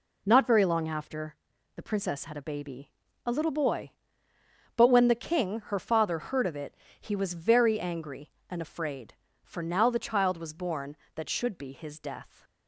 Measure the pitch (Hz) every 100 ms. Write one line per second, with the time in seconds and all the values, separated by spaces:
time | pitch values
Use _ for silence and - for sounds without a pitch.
0 | _ _ 196 240 254 220 185 165 160 156
1 | - 156 156 _ _ _ _ - - 208
2 | 190 143 151 147 147 147 139 131 139 _
3 | _ _ - 247 311 277 277 139 127 _
4 | _ _ _ _ _ _ _ - 247 247
5 | 240 240 - 320 185 214 - 196 - 226
6 | 202 165 - 262 202 143 143 _ - -
7 | - 202 190 170 170 240 233 220 180 170
8 | 156 131 156 _ _ 175 160 - 156 135
9 | - _ _ _ _ 180 165 175 233 226
10 | - 214 190 170 160 156 180 151 139 147
11 | _ - 127 - 240 185 135 139 156 151
12 | 143 127 - _ _ _